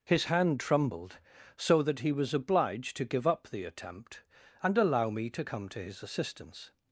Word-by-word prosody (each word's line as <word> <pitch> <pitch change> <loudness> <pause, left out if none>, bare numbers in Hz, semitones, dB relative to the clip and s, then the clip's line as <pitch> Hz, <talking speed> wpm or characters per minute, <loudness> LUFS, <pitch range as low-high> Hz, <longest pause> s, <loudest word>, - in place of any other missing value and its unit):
His 170 -3 +4
hand 170 -4 +3
trembled 120 - 0 0.4
so 160 -3 +5
that 150 -2 -1
he 150 - 0
was 140 0 -1
obliged 145 - +1
to 135 - -2
give 130 +3 -2
up 170 - +2
the - - -8
attempt, - - -13 0.4
and 185 +3 +2
allow 120 - +4
me 110 +2 -4
to - - -5
come 100 -4 -7
to - - -9
his 95 +1 -11
assistance. - - -7
140 Hz, 180 wpm, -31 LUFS, 115-165 Hz, 0.4 s, so